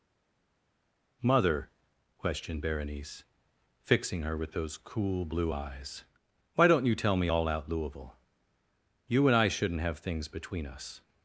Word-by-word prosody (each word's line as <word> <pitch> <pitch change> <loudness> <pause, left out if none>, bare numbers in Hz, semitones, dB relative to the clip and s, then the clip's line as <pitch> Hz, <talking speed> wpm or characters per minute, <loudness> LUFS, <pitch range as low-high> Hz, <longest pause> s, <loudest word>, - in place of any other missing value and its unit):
"Mother," 120 - +3 0.5
questioned 80 -3 -4
Berenice, 75 -2 -5 0.6
fixing 85 +6 +2
her 80 +1 -3
with 80 0 -6
those 80 -2 -5
cool, 95 -6 -3
blue 80 +1 -2
eyes, 70 -2 -8 0.5
"why 170 +2 +8
don't 155 -7 +6
you 115 - +4
tell 105 -3 +1
me 90 -1 +1
all 80 0 +2
out 80 0 -3
Louisville? 80 -3 -6 0.9
You 140 +3 +5
and 125 - +7
I 110 -2 +7
shouldn't 90 -5 -1
have 85 -4 -3
things 80 -5 -5
between 80 0 -7
us. 70 - -12
80 Hz, 140 wpm, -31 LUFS, 75-100 Hz, 0.9 s, why